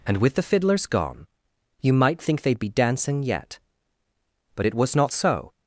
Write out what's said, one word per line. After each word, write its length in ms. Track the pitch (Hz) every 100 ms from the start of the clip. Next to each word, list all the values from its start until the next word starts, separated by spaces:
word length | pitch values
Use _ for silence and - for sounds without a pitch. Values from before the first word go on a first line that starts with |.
And 120 | - 98
with 180 | 127
the 80 | -
fiddlers 420 | - 202 190 196
gone, 420 | - 104 73 64 - _ _ _ _ _
you 120 | 131
might 280 | 131 131 165
think 200 | - 151
they'd 180 | 139 123
be 100 | 107
dancing 540 | 107 120 127 - 143
yet. 360 | 131 90 - - _ _ _ _ _ _ _ _ _
But 120 | - 107
it 80 |
was 220 | 113 131 147
not 180 | 143
so. 400 | - 185 92 - _